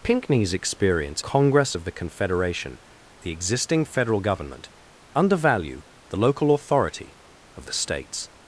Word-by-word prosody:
Pinckney's 145 - +2
experience 85 -6 0
Congress 140 -4 +3
of 90 -2 -7
the 85 - -7
Confederation 85 -5 -3 0.4
the 85 - -8
existing 120 - 0
Federal 115 -7 0
Government 85 -11 -5 0.4
undervalue 155 - +2 0.3
the - - -7
local 145 +6 +4
authority 145 - -1 0.4
of - - -16
the - - -12
States. - - -3
100 Hz, 120 wpm, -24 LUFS, 85-145 Hz, 0.4 s, local